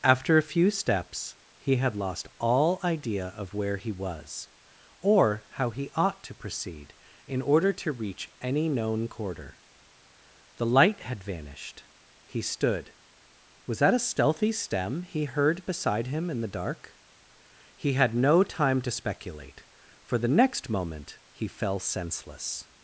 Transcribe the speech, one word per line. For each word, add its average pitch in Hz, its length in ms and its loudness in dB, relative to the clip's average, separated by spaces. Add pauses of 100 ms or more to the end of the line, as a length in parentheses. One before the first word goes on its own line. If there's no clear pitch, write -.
After 131 320 6
a 156 80 8
few 175 280 4
steps, - 640 -2 (220)
he 135 180 2
had 123 200 0
lost 95 320 -4 (120)
all 143 440 4
idea 117 540 -2
of 101 160 -8
where 101 240 0
he 107 160 -6
was, 90 560 -8 (540)
or 143 480 4
how 123 220 -2
he 139 220 -8
ought 175 300 -2
to 104 100 -14
proceed 80 600 -10 (340)
in 131 140 -2
order 165 320 4
to 170 180 -4
reach 110 480 -8
any 151 300 0
known 113 400 0
quarter. 87 480 -8 (1000)
The 117 100 -2
light 139 360 4
had 113 200 -8
vanished. 80 640 -10 (400)
He - 160 -6
stood. 104 520 -2 (720)
Was 113 140 -4
that 165 140 6
a 247 60 2
stealthy 151 540 2
stem 104 480 -4
he 151 240 -4
heard 147 400 0
beside 120 420 -2
him 160 220 -4
in 127 100 -4
the 113 80 -2
dark? 98 500 -6 (760)
He 139 180 -2
had 123 220 2
no 143 260 6
time 139 400 2
to 123 100 -4
speculate, - 760 -8 (400)
for 120 120 0
the 113 120 2
next 226 400 2
moment 82 480 -4 (120)
he - 160 -8
fell 98 340 -4
senseless. - 880 -8 (140)